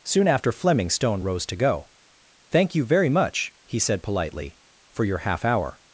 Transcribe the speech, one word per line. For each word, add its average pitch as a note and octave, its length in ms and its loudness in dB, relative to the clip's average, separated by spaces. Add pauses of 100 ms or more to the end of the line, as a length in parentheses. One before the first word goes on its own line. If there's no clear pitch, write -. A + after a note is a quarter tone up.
Soon G3 240 2
after C3+ 240 2
Fleming B2 380 0
Stone G#2 340 0
rose F#2 260 -2
to F#2+ 80 -8
go. G#2 340 -2 (640)
"Thank F#3 220 2
you D3 120 2
very D#3 240 4
much," - 440 -2 (120)
he A#2 140 -4
said G2+ 240 -2
politely, D#2 540 -4 (340)
"for A#2 120 -2
your G2 160 0
half F2+ 240 -2
hour. G#2 380 -2 (120)